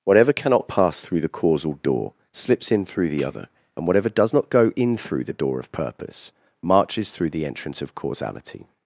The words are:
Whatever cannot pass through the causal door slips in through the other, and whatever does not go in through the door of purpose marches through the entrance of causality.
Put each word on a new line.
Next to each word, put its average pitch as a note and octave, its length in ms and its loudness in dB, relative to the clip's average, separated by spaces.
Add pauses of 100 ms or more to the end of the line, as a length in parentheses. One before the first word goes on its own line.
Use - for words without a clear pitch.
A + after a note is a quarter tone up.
Whatever A2+ 300 6
cannot - 340 2
pass F2+ 340 2
through E2+ 200 -2
the D#2 80 -2
causal D#2 540 0
door B1 300 -2 (180)
slips - 400 -2
in G2+ 140 2
through F2+ 240 -2
the D2 140 -2
other, A1+ 240 -8 (280)
and E2 120 -4
whatever G2 220 2
does G#2+ 240 2
not C#3+ 160 2
go A#2 260 4
in A#2+ 220 2
through C#2 260 -4
the - 100 -8
door C2+ 260 -4
of B1+ 120 -12
purpose - 600 -8 (300)
marches F#2+ 500 2
through E2+ 200 -2
the D#2 140 -4
entrance C#2+ 360 -8
of C#2 140 -10
causality. - 720 -8 (180)